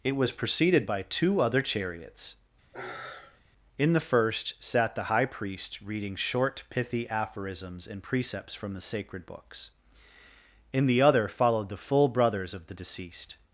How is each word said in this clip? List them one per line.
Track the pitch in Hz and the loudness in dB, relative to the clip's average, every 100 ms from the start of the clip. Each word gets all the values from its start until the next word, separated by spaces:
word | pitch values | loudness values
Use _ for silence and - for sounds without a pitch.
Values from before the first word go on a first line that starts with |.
It | 127 | 0
was | 135 123 | 2 0
preceded | - - - 170 165 107 | 0 -2 2 4 4 2
by | 101 | -4
two | - - 175 196 | -2 0 2 4
other | 120 127 | 2 2
chariots; | 135 107 92 85 76 - - - _ _ _ - - - - - - _ _ _ _ - | 0 -2 -4 -8 -14 -14 -14 -14 _ _ _ -14 -12 -12 -12 -16 -20 _ _ _ _ 0
in | 151 | 4
the | 165 | 4
first | - 123 113 107 - - | 4 4 4 0 -6 -8
sat | - 120 113 | 0 2 2
the | - 98 | -2 0
high | 113 | 2
priest, | - - 101 95 - - | 2 -2 -6 -6 -8 -10
reading | 98 107 101 | -6 -6 -4
short, | 95 - 127 135 - - | -4 -2 0 0 -2 -6
pithy | - 117 117 117 | -4 -2 -4 -2
aphorisms | 110 107 107 95 92 92 90 | -2 -2 -6 -8 -8 -10 -12
and | - 101 | -10 -12
precepts | - 127 123 98 - | -2 -2 -2 -6 -10
from | - 104 | -10 -8
the | 95 | -8
sacred | - 107 98 95 85 | -6 -6 -6 -12 -12
books; | 85 _ - - _ _ - - - - - - _ _ | -16 _ -16 -16 _ _ -20 -20 -20 -20 -20 -20 _ _
in | 135 135 | 2 4
the | 123 | 6
other | 139 131 101 | 8 6 2
followed | - 120 113 101 | 2 2 2 -2
the | 101 | -10
full | - 139 143 | 0 4 4
brothers | 123 117 101 92 | 4 2 2 -6
of | 95 82 | -8 -12
the | |
deceased. | 90 110 - 90 - - - _ | -12 -10 -10 -10 -12 -14 -16 _